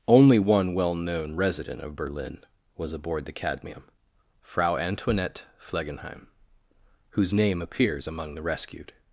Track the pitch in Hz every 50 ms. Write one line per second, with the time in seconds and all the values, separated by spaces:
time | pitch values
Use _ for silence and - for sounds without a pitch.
0 | _ - 117 131 139 139 127 107 98 101 107 101 92 92 87 92 90 87 87 85
1 | 85 85 85 82 78 76 78 80 95 95 87 82 73 - - - 71 73 76 76
2 | 78 73 71 73 67 - - - - _ _ _ _ _ _ - 82 76 80 76
3 | 78 82 82 78 71 - 76 - - 80 71 67 - 82 76 - - _ _ _
4 | _ _ _ _ _ _ _ _ _ - - 90 85 85 85 67 82 90 101 -
5 | - 127 110 98 90 - - - - - _ _ - - - 85 78 73 71 69
6 | - - - - - - _ _ - _ _ _ _ _ _ _ _ _ _ _
7 | _ _ - 107 98 87 101 101 104 104 92 87 85 - - - 127 104 76 71
8 | - - 80 80 80 76 73 78 78 82 80 - - - - 78 90 - _ _
9 | _ _